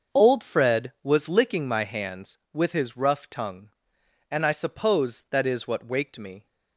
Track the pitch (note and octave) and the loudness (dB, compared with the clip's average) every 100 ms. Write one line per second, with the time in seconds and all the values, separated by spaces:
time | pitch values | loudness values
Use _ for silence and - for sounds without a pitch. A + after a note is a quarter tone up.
0 | _ F#3 A3 C4 - E3 C3 A2+ B2+ _ | _ 6 6 6 0 2 4 2 -2 _
1 | C#3 D3+ D#3 F#3+ B3 F3+ C3+ A2 G#2 A2 | 0 0 4 2 2 -2 -2 -2 -2 -6
2 | F#2+ F#2 G2 - _ D3 E3+ E3+ B2 B2 | -8 -10 -16 -18 _ -4 -2 -2 -4 -2
3 | C#3 C#3+ - - G#2+ F#2 G#2 _ _ _ | 0 0 -6 -8 -8 -10 -20 _ _ _
4 | _ _ _ D3+ D#3 D3+ E3 - A3 F#3+ | _ _ _ -2 0 0 -4 -2 0 2
5 | B2+ - _ C3+ C3 B2+ - A2+ A#2 B2+ | 0 -4 _ -2 0 -4 -4 -6 -4 -4
6 | C#3+ - G2+ F#2+ _ _ _ | -4 -12 -16 -16 _ _ _